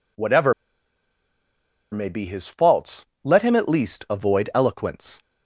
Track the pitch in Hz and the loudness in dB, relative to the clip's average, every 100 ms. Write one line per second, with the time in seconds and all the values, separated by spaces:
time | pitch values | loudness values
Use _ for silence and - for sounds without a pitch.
0 | _ - 107 139 139 117 _ _ _ _ | _ -8 2 4 4 0 _ _ _ _
1 | _ _ _ _ _ _ _ _ _ 104 | _ _ _ _ _ _ _ _ _ -8
2 | 98 98 95 95 - - 170 98 - - | -6 -6 -8 -10 -12 2 2 2 -2 -18
3 | _ _ 135 185 240 233 - 160 107 - | _ _ 2 2 4 0 0 -2 -2 -8
4 | - 101 101 98 104 123 127 - 92 - | -6 -2 0 0 0 0 0 -2 -10 -8
5 | - - _ _ | -18 -20 _ _